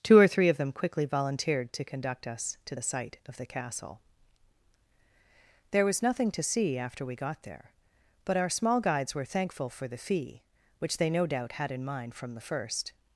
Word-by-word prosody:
Two 220 - +12
or 205 -1 +13
three 185 -1 +5
of 165 - +4
them 140 -2 -1
quickly 160 0 -1
volunteered 140 -2 0
to 145 - -4
conduct 130 -2 -6
us 115 0 -4
to - - -8
the - - -7
site - - -3
of - - -14
the - - -9
castle. - - -8 1.7
There 200 0 +5
was 200 +1 +2
nothing 245 -2 +3
to 165 - -3
see 175 - +2
after 125 +2 -6
we 125 -1 -6
got 135 +5 -6
there, - - -15 0.5
but 190 -1 +1
our 180 0 +2
small 230 +7 +3
guides 145 - +1
were 140 -2 -3
thankful 170 -5 -3
for 130 +1 -8
the 120 0 -10
fee, 165 - -4 0.4
which - - -1
they 170 -2 +2
no 175 +2 +2
doubt 125 -6 -4
had 145 -2 -4
in 130 0 -6
mind 130 -4 -7
from 125 -2 -10
the 115 - -12
first. - - -3
145 Hz, 200 wpm, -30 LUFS, 130-180 Hz, 1.7 s, or